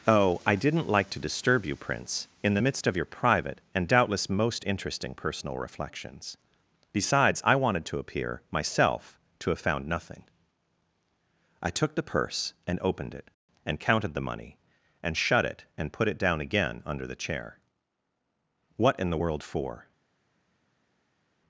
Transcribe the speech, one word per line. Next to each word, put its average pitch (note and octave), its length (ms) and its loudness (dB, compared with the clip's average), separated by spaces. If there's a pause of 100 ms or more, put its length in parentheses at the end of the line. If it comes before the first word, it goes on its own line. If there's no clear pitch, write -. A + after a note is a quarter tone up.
"Oh, G2+ 400 6
I G#2+ 80 6
didn't D3 340 0
like G2+ 220 2
to - 80 -8
disturb G#2+ 440 0
you, C#2+ 120 -4
prince, - 520 -8 (140)
in G#2 140 4
the G2+ 60 2
midst C3+ 280 0
of G2+ 80 0
your D#2+ 100 0
private D#2+ 540 0 (160)
and F2+ 100 2
doubtless G#2+ 440 4
most A2 360 0
interesting D2 480 -4
personal C#2 440 -6
reflections. - 800 -10 (560)
Besides, A2+ 520 4
I B2 120 6
wanted A2 300 0
to D2 120 -4
appear, B1 500 -6
myself, - 680 0 (220)
to - 80 0
have E2 100 0
found D2 280 -2
nothing. - 360 -6 (1400)
I F2 100 -2
took - 240 -2
the E3 80 -2
purse, - 500 -2 (120)
and F2 160 -2
opened D#2 320 -2
it, C#2 160 -16 (360)
and D2+ 160 -4
counted G#2+ 340 0
the C#2+ 60 -2
money, A#1 360 -8 (460)
and E2 140 -2
shut A2+ 280 2
it - 200 -8 (120)
and D2+ 160 -4
put A2 140 0
it F#2+ 120 -2
down F2 200 2
again C#2+ 460 -2
under C#2 200 -6
the B1+ 120 -10
chair." A#1+ 420 -8 (1160)
"What B2 240 4
in F2+ 100 2
the E2 120 0
world D#2+ 220 0
for?" C2 440 -6 (1600)